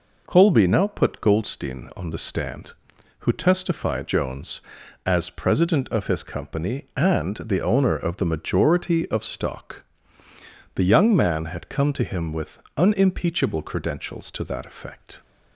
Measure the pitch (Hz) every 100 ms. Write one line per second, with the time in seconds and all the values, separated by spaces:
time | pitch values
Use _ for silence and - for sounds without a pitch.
0 | _ _ - 180 208 131 90 117 202 -
1 | 139 - 107 104 - - 67 64 60 -
2 | 87 - - 82 69 82 - - _ _
3 | _ _ - - 180 185 - - 87 67
4 | 69 85 67 67 73 - - - - -
5 | - 90 - - - 113 170 147 - 110
6 | - 90 - - 73 80 85 135 _ -
7 | 175 131 78 107 110 98 87 120 127 76
8 | 85 90 87 80 - 92 123 175 - 165
9 | - 107 - - - - _ - _ _
10 | _ _ - - - - - - 92 120
11 | 220 190 95 80 82 85 - - 147 139
12 | 104 92 82 78 76 - _ - 190 202
13 | 190 185 170 - 113 80 - 87 80 73
14 | - - - - 82 62 - - - -
15 | - - _ _ _